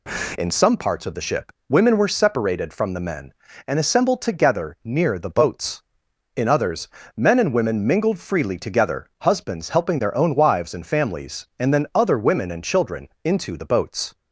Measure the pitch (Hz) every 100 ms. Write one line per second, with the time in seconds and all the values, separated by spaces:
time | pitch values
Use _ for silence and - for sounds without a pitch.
0 | - - - - 87 - 196 247 101 85
1 | - 80 - 76 - _ _ 139 233 214
2 | 202 - 208 139 98 87 82 - 104 90
3 | 87 76 67 _ _ - - 143 151 240
4 | 254 254 - 180 143 104 78 - 110 135
5 | 170 92 90 95 139 - - - _ _
6 | _ _ _ - 113 143 98 80 - -
7 | - - 143 254 190 117 113 110 104 196
8 | 220 185 - 185 107 90 110 104 98 69
9 | - _ 165 208 - 85 82 165 175 160
10 | 104 - 165 135 151 95 87 90 82 151
11 | 131 80 69 - - _ 131 147 147 -
12 | 214 127 113 170 92 85 85 190 120 76
13 | 69 _ 160 190 - 85 90 117 78 -
14 | - _ _